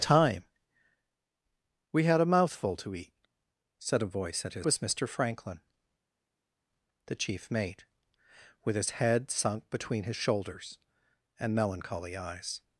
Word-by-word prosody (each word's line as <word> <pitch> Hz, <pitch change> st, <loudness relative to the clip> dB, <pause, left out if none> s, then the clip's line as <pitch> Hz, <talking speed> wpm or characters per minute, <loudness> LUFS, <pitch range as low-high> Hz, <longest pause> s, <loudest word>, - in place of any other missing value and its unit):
"Time 145 Hz, -, +6 dB, 1.5 s
we 160 Hz, +1 st, +4 dB
had 165 Hz, 0 st, +7 dB
a -, -, +6 dB
mouthful 180 Hz, -, +4 dB
to 95 Hz, +3 st, -8 dB
eat," 90 Hz, -1 st, -12 dB, 0.6 s
said -, -, +1 dB
a 100 Hz, -2 st, -3 dB
voice 85 Hz, -3 st, -2 dB
at -, -, -8 dB
his -, -, -4 dB
was -, -, +4 dB
Mister -, -, 0 dB
Franklin, 100 Hz, -8 st, -4 dB, 1.4 s
the -, -, -5 dB
chief 90 Hz, -, -4 dB
mate, 105 Hz, -6 st, -3 dB, 0.8 s
with 110 Hz, -, +1 dB
his 105 Hz, +3 st, 0 dB
head 120 Hz, +2 st, +3 dB
sunk 110 Hz, -1 st, 0 dB
between 110 Hz, -5 st, -3 dB
his 115 Hz, -2 st, -5 dB
shoulders, 100 Hz, -2 st, -2 dB, 0.6 s
and 115 Hz, -2 st, -1 dB
melancholy 95 Hz, -4 st, -2 dB
eyes. 90 Hz, -1 st, -7 dB
105 Hz, 130 wpm, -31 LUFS, 90-120 Hz, 1.5 s, had